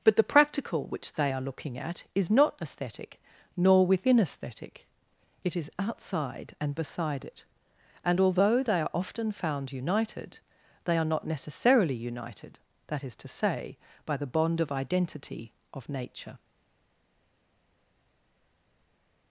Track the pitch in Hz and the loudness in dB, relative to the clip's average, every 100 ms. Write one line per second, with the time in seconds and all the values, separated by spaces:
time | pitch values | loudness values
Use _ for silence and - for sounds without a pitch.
0 | - 220 202 285 294 - - 160 135 - | 4 4 6 6 6 0 -2 -4 -4 -6
1 | - - 143 131 131 - 143 123 139 175 | -4 -2 -2 -2 -6 -6 -10 -8 -8 -10
2 | - 196 175 226 302 - 156 - 123 - | -4 -2 2 4 4 0 -10 -8 -10 -8
3 | - - _ - _ - 185 190 185 185 | -14 -16 _ -20 _ 2 6 6 6 4
4 | 254 240 185 - 127 - - - _ _ | 4 4 4 -2 -10 -10 -14 -16 _ _
5 | _ _ _ _ 175 175 151 - 196 - | _ _ _ _ -4 -4 -6 -4 -6 -6
6 | - 175 135 - - - 147 143 160 - | -4 -2 -2 -6 -12 -6 -4 -2 -6 -4
7 | 160 139 - - - _ _ _ _ - | -2 -4 -8 -16 -20 _ _ _ _ -6
8 | - 175 190 180 202 240 254 180 156 170 | 0 4 4 4 4 4 2 0 0 -2
9 | 185 - 220 208 165 143 135 135 135 208 | -4 -4 -4 -2 -2 -2 -4 -4 0 0
10 | 226 - - - _ _ _ _ - 165 | 0 -6 -12 -16 _ _ _ _ 0 0
11 | 160 160 151 156 - - 240 262 165 123 | 2 0 -2 -4 -6 2 4 6 4 0
12 | 120 120 110 - - - _ _ - 147 | -4 -6 -10 -12 -16 -20 _ _ -8 -6
13 | 131 - 135 - 202 135 127 - _ - | -6 -10 -12 -2 -2 -2 -6 -14 _ -14
14 | - 139 139 160 160 165 160 139 135 185 | -6 -4 0 2 2 0 0 -2 0 0
15 | 180 147 - 127 117 _ _ 135 - 139 | 0 -4 -10 -10 -12 _ _ -12 -6 -6
16 | 127 - - - _ _ _ _ _ _ | -6 -10 -16 -16 _ _ _ _ _ _
17 | _ _ _ _ _ _ _ _ _ _ | _ _ _ _ _ _ _ _ _ _
18 | _ _ _ _ _ _ _ _ _ _ | _ _ _ _ _ _ _ _ _ _
19 | _ _ _ | _ _ _